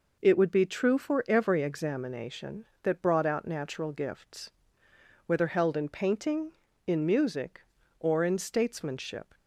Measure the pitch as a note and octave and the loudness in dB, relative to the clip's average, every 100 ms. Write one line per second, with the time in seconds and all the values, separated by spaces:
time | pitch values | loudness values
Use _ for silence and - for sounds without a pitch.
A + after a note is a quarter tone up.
0 | _ _ F#3+ F3+ F#3+ F#3+ F#3 - B3 C4+ | _ _ 4 6 4 4 2 2 2 2
1 | - C#4+ - A3 A3 F3 C#3+ C#3+ D3+ C3 | 0 -2 2 2 4 0 0 -2 -4 -4
2 | B2+ B2 A#2 - C#3 F#3+ A3+ _ F#3+ F3 | -6 -8 -8 -10 -12 -12 -16 _ -2 0
3 | F3+ D#3+ D#3 D3+ - D#3+ C#3+ - D#3 C#3+ | 2 2 2 -2 -4 -6 -6 -6 -6 -4
4 | C#3 - - - - _ _ _ _ _ | -6 -6 -16 -18 -18 _ _ _ _ _
5 | - _ - E3+ E3 F3+ E3+ D3+ D3 - | -20 _ -2 0 2 2 2 0 -4 -2
6 | F#3+ G#3 D#4 D4+ D#4 _ _ _ - E3 | 0 0 0 -2 -4 _ _ _ -2 0
7 | D#3 A#3 C#4+ D3 B2 - _ _ _ _ | 2 2 2 -2 -8 -12 _ _ _ _
8 | D#3+ D#3+ F3 F#3 - A3+ A#3+ - D#3 C3 | 0 2 2 -2 -2 0 -2 -2 -8 -6
9 | - - - _ | -8 -10 -12 _